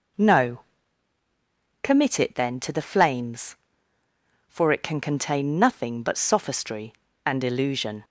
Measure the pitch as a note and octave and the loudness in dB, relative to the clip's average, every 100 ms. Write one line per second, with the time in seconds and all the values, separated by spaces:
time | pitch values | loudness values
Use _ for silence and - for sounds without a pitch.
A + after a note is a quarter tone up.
0 | _ - G#3 E3 B2 A#2+ _ _ _ _ | _ 2 6 6 4 -4 _ _ _ _
1 | _ _ _ _ _ _ _ _ - C#4 | _ _ _ _ _ _ _ _ 2 4
2 | D4 - - - B2 B2+ - D#3 - G3+ | 4 2 -2 -2 -4 -4 -6 -6 -2 4
3 | E3 B2+ A#2+ A#2 - - _ _ _ _ | 4 4 -6 -8 -12 -14 _ _ _ _
4 | _ _ _ _ _ - D#3+ C#3 - D3+ | _ _ _ _ _ -2 0 0 -2 -6
5 | D3 C#3+ - C#3+ C#3+ D#3 A#3+ - A#2+ A#2 | -2 -4 -2 -2 -2 2 2 2 -8 -4
6 | A2+ - - G#3+ - B2+ - A2 A2 _ | -4 -2 0 0 0 -8 -6 -10 -10 _
7 | _ _ D3 C3+ B2+ B2 C#3 C3+ A2 G#2+ | _ _ -4 -2 -2 0 -2 -2 -6 -8
8 | - | -14